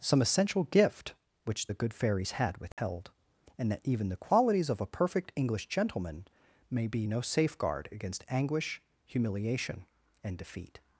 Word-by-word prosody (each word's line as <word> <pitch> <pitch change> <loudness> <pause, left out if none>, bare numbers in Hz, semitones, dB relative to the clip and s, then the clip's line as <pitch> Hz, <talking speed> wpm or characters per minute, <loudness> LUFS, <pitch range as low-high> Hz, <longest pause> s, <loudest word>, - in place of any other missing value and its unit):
some 145 -2 +6
essential 190 - +4
gift 205 +2 +4 0.3
which 110 -1 -2
the 105 - -5
good 115 +2 -2
fairies 105 -5 0
had - - 0
withheld, 85 0 -7 0.5
and 115 -4 0
that 105 - -3
even 115 -7 0
the 90 - -7
qualities 205 - +5
of 120 - 0
a 105 - -3
perfect 180 - 0
English 120 -8 -1
gentleman 95 - -2 0.5
may 120 -3 0
be 110 0 -2
no 110 +3 -1
safeguard 155 +4 0
against 100 -3 -7
anguish, 140 +4 -1 0.3
humiliation, 115 0 -2 0.4
and 95 -5 -6
defeat. - - -13
120 Hz, 155 wpm, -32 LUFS, 105-155 Hz, 0.5 s, some